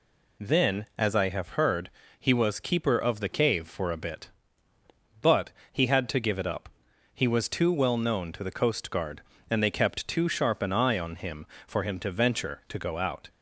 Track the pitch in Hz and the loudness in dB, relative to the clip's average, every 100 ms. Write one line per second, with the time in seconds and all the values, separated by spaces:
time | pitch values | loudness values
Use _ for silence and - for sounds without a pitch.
0 | _ _ _ _ 104 160 131 98 107 - | _ _ _ _ 0 2 4 0 -6 -2
1 | 107 104 95 95 90 - 151 87 92 - | 2 2 2 -2 -4 0 0 0 -6 -18
2 | - _ - 123 110 - - 170 143 117 | -20 _ 0 2 2 0 -2 0 2 2
3 | 120 107 101 - 151 90 80 - 90 82 | 0 -2 -4 2 2 2 -4 -4 -4 -2
4 | 82 78 - _ _ _ _ _ - _ | -6 -10 -16 _ _ _ _ _ -20 _
5 | _ - 156 120 90 - - - 123 135 | _ 0 4 4 0 -14 -8 0 2 2
6 | 123 135 110 95 90 82 - _ _ _ | 2 -2 0 -2 -2 -4 -10 _ _ _
7 | _ - 123 117 - - 170 165 127 120 | _ 0 2 2 0 0 0 2 2 2
8 | 117 104 85 - 92 - 120 - - 92 | 0 -2 -4 -6 -8 0 0 0 -4 -4
9 | 78 73 - - - 110 107 - 110 - | -4 -8 -18 -20 -4 0 0 2 0 0
10 | - - 170 - 131 110 98 98 127 104 | -4 -2 -2 0 0 0 0 2 2 0
11 | 85 85 87 76 82 - - 107 95 92 | -4 -6 -8 -8 -14 -18 -4 -4 -2 -4
12 | 101 90 120 113 76 71 _ 90 87 82 | -4 0 0 0 -6 -10 _ -6 -6 -2
13 | 92 73 - _ | -4 -4 -16 _